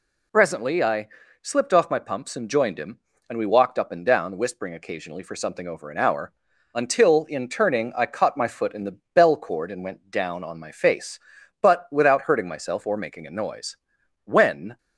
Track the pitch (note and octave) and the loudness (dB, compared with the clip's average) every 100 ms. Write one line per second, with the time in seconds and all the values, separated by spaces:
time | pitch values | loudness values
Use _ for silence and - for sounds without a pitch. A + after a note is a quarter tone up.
0 | _ _ _ G#3+ F#3+ F3 B2 E3+ A#2 A2 | _ _ _ 4 4 2 -4 0 0 -2
1 | G#2+ - _ _ - C#4+ C#4 F3 D#3 B2+ | -6 -20 _ _ -4 -4 4 4 4 -6
2 | - G#2+ - C3+ A2 C#3+ A#2+ D#2 D#2 A#2+ | -4 -8 -8 -12 -2 0 0 -4 -12 -14
3 | _ _ _ A#2 G#2+ A#2 B2 - G2+ F2 | _ _ _ -4 4 4 4 0 -4 -4
4 | F2+ A#2 E2+ F#2+ A#2+ - G2 E2 - D#2+ | 2 2 0 -4 -6 -6 -12 -12 -12 -12
5 | D#2+ D#2+ F2+ G#2 G#2 - F2 D#2+ D2 D#2+ | -12 -14 -12 -8 -8 -8 -10 -12 -10 0
6 | A#2+ D2 F2 _ _ _ _ A#2+ A#2+ - | 0 0 -8 _ _ _ _ -8 -6 4
7 | G#3 D#3 D#3+ C#3+ B2 - G#3 A#2+ A#2 - | 4 4 0 -8 -8 0 0 0 -2 -4
8 | A#2 - F3+ - A#2 - G#2 G#2+ G2+ - | -4 0 0 2 -4 -2 -6 -4 -8 -10
9 | _ - E3+ D3 - E2 F2 F#2 F#2 F2+ | _ 6 6 4 -4 -6 -6 -8 -10 -12
10 | G2 G2+ F2+ F2 E2 E2 D#2 - F3 G2+ | _ -4 -4 -6 -10 -12 -16 0 2 2
11 | - - _ - _ _ G3 F3 - C#3+ | -6 -18 _ -20 _ _ 4 4 0 2
12 | D3 C3+ - C3+ F2+ D2+ - F#2+ G#2+ G#2 | 4 4 2 -2 -2 -10 -6 -4 -4 -6
13 | D#2 F2 D2 F#2 F#2 A1 - - _ _ | -6 -12 -12 -8 -8 -8 -14 -14 _ _
14 | _ _ - D#3+ D#3 D2 F#2 B2 _ | _ _ 0 2 2 0 -14 -16 _